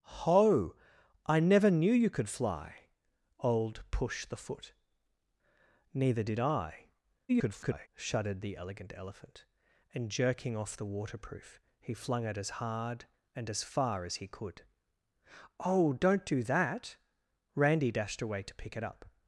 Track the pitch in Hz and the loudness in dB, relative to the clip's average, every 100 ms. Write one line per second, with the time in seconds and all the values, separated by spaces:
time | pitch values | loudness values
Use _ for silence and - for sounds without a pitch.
0 | - - - 185 214 147 87 - - - | -16 -4 4 6 6 4 2 -8 -20 -20
1 | _ _ - 160 170 202 208 165 175 247 | _ _ 2 4 6 8 8 6 6 4
2 | 226 - 107 - 113 78 78 - _ _ | 4 0 -4 -2 -2 -2 -8 -16 _ _
3 | _ _ _ _ 123 117 113 113 - - | _ _ _ _ 0 2 0 -6 -4 -2
4 | 127 - - - - - - _ _ _ | -2 -4 -8 -12 -10 -10 -12 _ _ _
5 | _ _ _ _ _ _ _ _ _ 135 | _ _ _ _ _ _ _ _ _ 0
6 | 135 117 107 107 131 147 80 - - _ | 2 2 0 0 2 0 -2 -10 -20 _
7 | _ _ - 247 113 - - - - - | _ _ 0 2 2 -2 -4 -4 -10 -12
8 | - 113 104 95 101 95 90 101 - - | -4 -2 -2 -4 -6 -8 -10 -10 -12 -12
9 | 95 - - - _ _ _ _ _ 143 | -12 -12 -20 -20 _ _ _ _ _ -6
10 | 113 117 127 123 127 110 107 - 104 101 | -4 2 2 2 -4 -4 -6 -8 -6 -4
11 | 107 110 - 95 - - _ _ - 113 | -6 -10 -12 -16 -16 -20 _ _ -10 -8
12 | - 120 113 104 98 - 117 113 117 120 | -2 -2 -2 -4 -6 -6 -4 -4 -4 -8
13 | - _ _ - 113 107 - - 127 98 | -14 _ _ -10 -6 -6 -4 -2 0 -2
14 | 87 - 98 - 101 - - _ _ _ | -6 -8 -10 -8 -10 -10 -20 _ _ _
15 | _ _ _ - - - 180 190 160 127 | _ _ _ -20 -20 -6 0 4 4 4
16 | 185 196 - 139 117 147 143 196 - - | 4 2 2 0 2 0 0 -4 -10 -18
17 | _ _ _ _ _ - 143 160 131 110 | _ _ _ _ _ 2 4 4 2 0
18 | 104 - 113 101 - - - 110 107 - | -4 -6 -4 -6 -8 -12 -10 -6 -8 -10
19 | - _ | -20 _